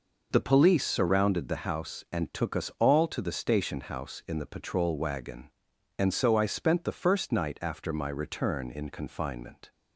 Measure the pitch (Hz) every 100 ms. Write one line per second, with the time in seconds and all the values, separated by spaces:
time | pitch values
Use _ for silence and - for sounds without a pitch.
0 | _ _ _ 120 - 139 170 175 - -
1 | 87 98 101 90 65 73 95 80 82 -
2 | - 85 82 - 123 92 - _ 117 147
3 | 160 - 87 - - 110 - 69 - 67
4 | 67 - - 82 73 80 - 95 87 76
5 | 76 69 60 60 - _ _ _ _ -
6 | 98 - 123 110 107 - 160 170 - -
7 | 175 190 - 110 76 71 82 76 85 78
8 | 71 71 76 - 117 73 62 69 73 -
9 | 71 - 76 60 60 - - _ _